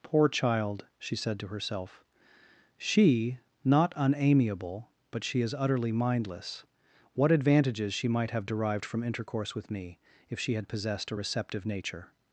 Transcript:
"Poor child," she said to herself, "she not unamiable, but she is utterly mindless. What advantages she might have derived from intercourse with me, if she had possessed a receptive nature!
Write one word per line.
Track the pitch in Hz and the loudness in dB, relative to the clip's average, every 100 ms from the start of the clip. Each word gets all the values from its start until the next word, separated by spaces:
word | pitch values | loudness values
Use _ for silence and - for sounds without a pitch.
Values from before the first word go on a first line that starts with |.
"Poor | - 156 151 | 0 4 4
child," | - 127 113 104 101 - _ | 4 0 2 -2 -6 -12 _
she | - | -8
said | 117 113 104 | -6 -4 -6
to | 95 | -6
herself, | 104 - 101 92 - _ _ _ _ _ _ _ _ | -8 -6 -8 -8 -14 _ _ _ _ _ _ _ _
"she | - 214 202 117 113 127 _ _ | 0 6 6 6 0 -6 _ _
not | 131 143 170 | 4 4 4
unamiable, | 156 135 143 143 143 113 92 90 98 - _ _ | 2 2 4 6 6 4 -2 -6 -10 -12 _ _
but | 117 | -8
she | - 127 | -4 -2
is | 117 | -2
utterly | 135 135 131 117 | -2 0 0 0
mindless. | 110 123 123 107 87 - - - _ _ _ _ | 0 2 0 -2 -8 -12 -14 -18 _ _ _ _
What | - 151 | 0 4
advantages | 160 135 147 135 107 104 | 4 6 6 4 0 -4
she | - 120 | -2 -2
might | 117 113 | 0 -2
have | 117 | -4
derived | 101 110 107 104 | -4 -2 0 -2
from | - 113 | -4 -6
intercourse | 120 113 113 113 104 | -4 -6 -6 -6 -6
with | 110 - | -8 -8
me, | 104 87 87 _ _ _ | -10 -10 -16 _ _ _
if | 110 | -8
she | - | -4
had | 110 101 | -4 -4
possessed | 107 107 101 - | -6 -4 -6 -6
a | |
receptive | 104 101 117 104 107 | -8 -4 -6 -6 -6
nature! | 104 98 - 85 90 _ _ | -6 -6 -8 -12 -18 _ _